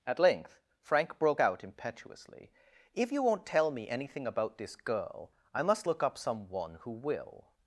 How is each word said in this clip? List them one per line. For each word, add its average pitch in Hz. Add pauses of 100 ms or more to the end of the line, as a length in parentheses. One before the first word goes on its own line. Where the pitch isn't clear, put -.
At 127
length 156 (220)
Frank -
broke 151
out 101
impetuously: - (420)
"If 240
you 285
won't 220
tell 156
me 120
anything 135
about 110
this -
girl, 98 (220)
I 135
must 202
look 160
up 135
some 110
one 85
who 120
will. 117 (140)